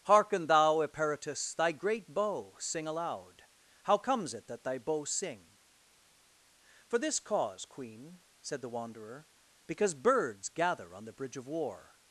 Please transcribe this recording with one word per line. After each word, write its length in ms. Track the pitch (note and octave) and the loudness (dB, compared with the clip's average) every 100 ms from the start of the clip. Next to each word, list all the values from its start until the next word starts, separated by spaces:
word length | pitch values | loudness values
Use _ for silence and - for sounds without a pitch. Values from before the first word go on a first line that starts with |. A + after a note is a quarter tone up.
"Hearken 420 | - G#3 G3+ G3 D#3 | 8 8 8 -2 6
thou, 340 | D#3 D#3 D#3 | 8 8 6
Eperitus, 720 | D3+ - D#3 D3 D3+ C3+ - | 0 0 0 0 -6 -8 -8
thy 180 | - E3 | 0 0
great 400 | C#3+ F#3+ A3+ E3+ | 2 -2 -2 -2
bow 440 | D3+ G#3 E3 G2 - | -2 -2 -2 -8 -10
sing 300 | - E3+ D#3 | -6 -4 -4
aloud. 580 | D#3+ E3+ G#2+ F2+ - - _ _ - | -4 -4 -6 -10 -20 -20 _ _ -8
How 140 | - G3+ | 4 4
comes 360 | - C4 D#3 | 4 0 0
it 140 | A2 - | -8 -10
that 160 | A#2 | -8
thy 140 | C3 C3 | -4 -4
bow 280 | A#2 D#3 | -2 -2
sing?" 520 | D3 - F#3 A2 F2 - _ _ _ _ _ _ _ _ _ _ - - _ | -2 -4 -4 -10 -18 -20 _ _ _ _ _ _ _ _ _ _ -20 -20 _
"For 80 | A#3 | -2
this 220 | D4+ - | 0 -4
cause, 460 | - G3+ A#2 F#2 | -2 0 0 -4
Queen," 560 | - - B2 A2 D3 F3+ _ _ | -16 -12 -12 -14 -18 -20 _ _
said 200 | - C#3+ | -10 -8
the 80 | B2 | -6
Wanderer; 580 | A#2 A#2 A2 G#2+ C3 - _ _ _ - | -6 -8 -12 -14 -16 -20 _ _ _ -12
"because 260 | E3 G#3 | -2 -2
birds 560 | C#3+ A3 C4 C#3+ G2+ - | 2 2 2 0 -4 -10
gather 460 | - F3 D#3+ F2 | 0 0 0 -8
on 100 | F#2 | -14
the 80 | A2 | -14
Bridge 240 | - C3+ C3+ | -10 -10 -10
of 100 | B2 | -8
War. 520 | E3 C3+ F2 - - _ | -4 -4 -6 -18 -20 _